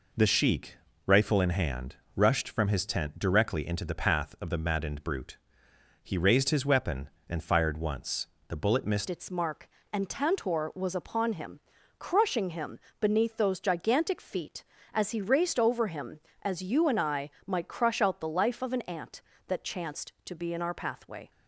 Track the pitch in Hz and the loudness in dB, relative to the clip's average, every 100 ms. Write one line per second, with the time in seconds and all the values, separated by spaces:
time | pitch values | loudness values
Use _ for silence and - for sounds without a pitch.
0 | _ - 107 - 143 73 - - _ _ | _ 2 4 4 2 0 -4 -20 _ _
1 | - 98 104 104 90 90 80 64 64 - | 6 6 6 4 4 2 0 -2 -8 -12
2 | _ - 107 135 - - 101 101 - 92 | _ 2 4 4 -4 -2 2 0 0 -2
3 | 76 90 98 101 113 82 76 85 82 82 | -2 0 4 4 4 -2 -2 -4 -4 -2
4 | 104 78 71 - 90 87 82 80 76 71 | 0 0 -2 -8 -4 -2 0 -2 -2 -4
5 | - 67 65 - _ _ _ _ _ _ | -4 -4 -6 -18 _ _ _ _ _ _
6 | - 92 92 127 135 151 135 135 - 67 | -4 2 4 4 2 0 2 0 0 -6
7 | 69 _ - 85 - 85 80 76 80 67 | -6 _ -6 -6 0 2 2 0 -4 -4
8 | - - - _ _ 78 101 127 - 104 | -6 -8 -8 _ _ -2 0 0 2 -2
9 | - 175 - 180 165 151 - _ _ 196 | -2 -8 -6 -4 -4 -6 -16 _ _ -6
10 | 196 - 294 381 190 160 156 - 185 175 | -4 -2 -2 0 0 -2 -2 -4 -4 -4
11 | - 226 233 170 95 - _ _ _ _ | -4 -2 -2 -2 -8 -12 _ _ _ _
12 | - 370 440 233 190 165 139 107 - _ | 0 2 2 0 -2 -4 -8 -10 -20 _
13 | 208 208 226 - 202 185 202 175 220 262 | 2 2 2 2 0 2 0 0 2 2
14 | 339 370 - 185 147 - _ _ - - | 2 -4 -4 -6 -6 -14 _ _ -6 -2
15 | 208 226 196 277 349 - 226 233 214 160 | -2 -2 2 2 2 2 2 2 -2 -2
16 | 120 - _ _ 202 175 185 262 330 220 | -6 -10 _ _ -6 -4 0 2 4 2
17 | 156 143 143 _ - 185 170 - 233 - | 0 -2 -6 _ -4 -4 -4 -2 0 2
18 | 196 - 160 160 220 226 254 247 - 165 | 0 0 -2 0 0 0 -4 -4 -4 -8
19 | 120 - _ _ - 180 - 185 165 147 | -8 -14 _ _ -4 -4 -4 -6 -6 -8
20 | - _ - 170 175 170 175 175 160 123 | -12 _ -14 -6 -4 -2 -2 -4 -6 -8
21 | - 104 - _ | -12 -14 -14 _